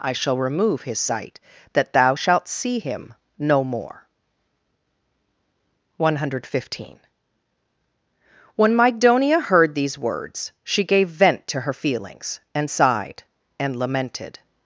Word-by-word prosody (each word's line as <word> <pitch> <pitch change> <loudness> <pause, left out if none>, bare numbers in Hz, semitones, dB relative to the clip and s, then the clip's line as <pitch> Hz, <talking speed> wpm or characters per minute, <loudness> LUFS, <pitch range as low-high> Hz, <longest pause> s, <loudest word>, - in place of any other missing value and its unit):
I 130 -2 -2
shall 130 +1 -1
remove 150 +12 0
his 120 -7 -5
sight, - - -3 0.3
that - - +1
thou 130 +1 +5
shalt 180 +5 +1
see 245 -2 -3
him 120 - -8 0.2
no 145 -2 +2
more." 120 -3 -8 1.9
One 160 -1 +1
hundred 140 -4 -5
fifteen. - - -7 1.6
When 220 +1 +5
Mygdonia. 245 +6 +5
heard 165 - +5
these 140 -1 -3
words, - - -6
she 205 -2 0
gave 195 0 +3
vent 170 +1 +3
to 135 - -3
her 135 +1 -3
feelings 135 -3 -5
and 150 0 -2
sighed - - +1 0.4
and 140 -2 -3
lamented. 130 0 -5
150 Hz, 125 wpm, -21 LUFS, 130-195 Hz, 1.9 s, thou